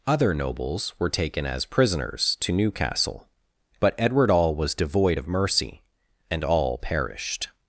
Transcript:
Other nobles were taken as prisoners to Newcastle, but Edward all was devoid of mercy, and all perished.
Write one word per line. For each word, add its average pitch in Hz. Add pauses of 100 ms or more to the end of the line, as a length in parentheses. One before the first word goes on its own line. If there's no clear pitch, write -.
Other 139
nobles 67
were 87
taken 78
as 65
prisoners 87
to -
Newcastle, - (520)
but 101
Edward 123
all 85
was 76
devoid 85
of 69
mercy, - (500)
and 82
all 73
perished. - (200)